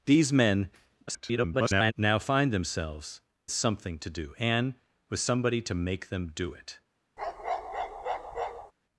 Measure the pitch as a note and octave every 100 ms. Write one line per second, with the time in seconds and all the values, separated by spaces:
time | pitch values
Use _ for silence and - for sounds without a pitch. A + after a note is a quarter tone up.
0 | - D3+ C#3 C#3 A2+ G2 G2 - _ _
1 | - - - A#2 E2+ D#2+ A2+ G2 A2 G#2+
2 | G#2+ G#2+ - C3+ C#3+ G#2 E2+ - D#2+ D2+
3 | - - _ _ - - A#2 G#2 F#2 D#2+
4 | F#2+ E2 D2 - A2+ A#2 B2+ B2+ _ _
5 | _ G#2 - B2 A#2+ A#2 A2+ F2+ F2+ F#2+
6 | - F#2+ F2 D#2+ F2 - - - _ _
7 | _ - - - - - - - - -
8 | - - - A#4 B4 - - _ _